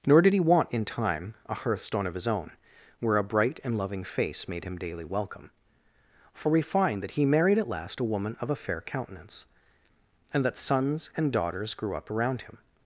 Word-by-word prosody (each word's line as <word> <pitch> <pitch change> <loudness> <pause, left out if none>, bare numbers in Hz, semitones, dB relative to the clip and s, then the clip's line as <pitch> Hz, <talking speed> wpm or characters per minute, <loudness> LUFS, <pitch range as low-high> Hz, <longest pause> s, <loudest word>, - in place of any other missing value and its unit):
Nor 150 +4 +10
did 195 +2 +7
he 200 - +5
want 170 -1 +5
in 115 -2 -1
time 100 -2 -2
a - - -3
hearthstone 100 -2 -2
of 90 - -6
his 90 - -5
own, 105 -8 -1 0.5
where 110 -2 +3
a 105 - +3
bright 110 +8 +1
and 120 -4 -1
loving 95 -1 -4
face - - -2
made 85 -2 -6
him 90 -1 -7
daily 85 -2 -7
welcome; 100 +4 -5 0.8
for - - -1
we 160 +1 +5
find 160 - +1
that 100 - -6
he 145 - +2
married 165 +9 +6
at 215 - -1
last 85 +6 -5
a 125 - +1
woman 105 0 -2
of - - -4
a 150 - +2
fair - - -5
countenance, - - -7 0.9
and 145 -2 +3
that 125 - 0
sons 140 +3 +2
and 155 -3 +1
daughters 95 +3 -1
grew 105 -3 -4
up - - -9
around 115 +3 -1
him. - - -18
110 Hz, 205 wpm, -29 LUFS, 95-145 Hz, 0.9 s, Nor